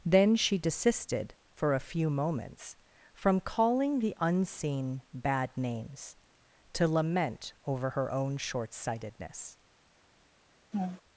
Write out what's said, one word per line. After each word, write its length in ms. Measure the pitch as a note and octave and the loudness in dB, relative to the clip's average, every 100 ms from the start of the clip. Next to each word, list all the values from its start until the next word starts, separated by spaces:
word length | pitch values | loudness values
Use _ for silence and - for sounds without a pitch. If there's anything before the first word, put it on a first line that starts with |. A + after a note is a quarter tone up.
Then 300 | E3+ F#3+ G3+ | 6 6 8
she 220 | A3+ - F#3+ | 4 2 0
desisted 760 | E3 - A#3+ - - A2+ G2 - _ | 0 2 0 0 -4 -6 -6 -12 _
for 220 | - D3+ | -2 2
a 60 | C3+ | 2
few 280 | - E3 D#3+ | 0 -2 0
moments 680 | C#3+ D3+ D3 - - - - _ _ - | 0 0 -2 -6 -14 -18 -18 _ _ -20
from 280 | - G3 F#3+ | 0 2 2
calling 580 | - - A3+ B3+ C#4 C#4 | 0 2 4 4 2 2
the 160 | A3 - | 0 0
Unseen 800 | E3 F3+ F#3+ - D3+ C#3 C3 C3 - | 2 2 0 -2 -4 -2 -2 -6 -8
bad 380 | C3 C#3 C3+ C3 - | -4 0 0 -2 -2
names 600 | B2+ A#2 A#2 C#3 - - _ _ _ _ _ | -4 -4 -8 -14 -16 -20 _ _ _ _ _
to 120 | - E3 | 0 2
lament 640 | D#3+ D#3+ F3+ D3 - - - - | 4 2 0 -2 -4 -14 -10 -4
over 240 | C3 C3 | -2 -2
her 240 | C#3 C3 | -2 -2
own 280 | C3+ C3+ C#3 | -2 -2 -4
short 360 | - B2+ A2+ | -4 -4 -6
sightedness. 840 | - - A2+ G#2+ - E2+ - - - _ _ _ _ _ _ _ _ _ _ _ G3+ F#3 F#3 _ | -6 -6 -6 -8 -12 -14 -12 -16 -18 _ _ _ _ _ _ _ _ _ _ _ -4 -4 -6 _